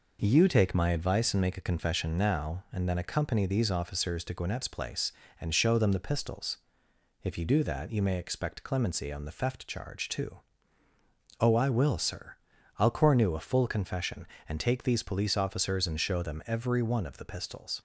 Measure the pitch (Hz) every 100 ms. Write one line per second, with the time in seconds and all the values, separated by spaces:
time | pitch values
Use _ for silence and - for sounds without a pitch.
0 | _ - 104 135 185 110 95 87 85 85
1 | 90 101 117 98 92 90 - 87 82 80
2 | 80 82 104 82 76 87 - 92 90 87
3 | 87 - 147 113 95 101 110 87 85 92
4 | 90 85 - 90 87 120 - - 60 -
5 | - - - _ 82 80 113 117 107 95
6 | - 143 - - - - _ _ _ _
7 | _ _ 95 87 82 151 135 69 80 110
8 | 98 92 - - 82 - - 131 107 -
9 | 71 71 73 - 131 - - - - -
10 | - - - - _ _ _ _ _ _
11 | _ _ _ - 117 113 135 117 143 92
12 | - - - - _ _ _ - 110 -
13 | 156 131 101 78 - 127 123 107 95 90
14 | - - 82 - - 78 - 127 - 117
15 | - 95 107 - 98 - - 95 90 80
16 | - 90 85 78 - 113 123 123 113 120
17 | 80 - - 90 - - - -